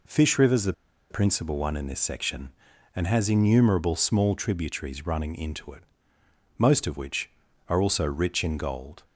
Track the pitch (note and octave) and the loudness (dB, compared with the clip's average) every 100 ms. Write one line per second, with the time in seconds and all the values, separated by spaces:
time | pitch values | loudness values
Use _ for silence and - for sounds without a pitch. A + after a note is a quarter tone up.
0 | _ - D3+ - C3+ B2 G2+ F2+ _ _ | _ 2 2 6 4 4 0 -4 _ _
1 | _ - G2+ - D#2+ D2 D2+ D2 C#2 C2 | _ 0 0 0 -4 -2 -2 -4 -6 -6
2 | - B1+ - - C2+ _ _ _ _ - | -6 -6 -8 -8 -14 _ _ _ _ -4
3 | F2+ A2+ G2+ G#2+ G#2 A#2 A#2+ F#2 E2 D#2+ | 0 0 2 4 6 6 6 4 0 -2
4 | - G#2+ G2+ F#2+ - F2+ D#2 - C#2+ C2+ | 0 2 2 0 -4 -4 -6 -6 -10 -8
5 | D#2 D#2+ D#2 E2 D#2 D2+ - C#2+ _ _ | -4 -4 -4 -6 -8 -8 -14 -20 _ _
6 | _ _ _ _ _ - A#2+ D3 - C#2+ | _ _ _ _ _ 0 2 2 0 -6
7 | C#2 - - _ _ _ _ F2+ G2 - | -6 -8 -10 _ _ _ _ 0 2 0
8 | D2+ C#2+ F2 - F2 D#2 D2+ C2 C2+ - | -2 0 -2 -2 -4 -4 -6 -8 -12 -20
9 | _ | _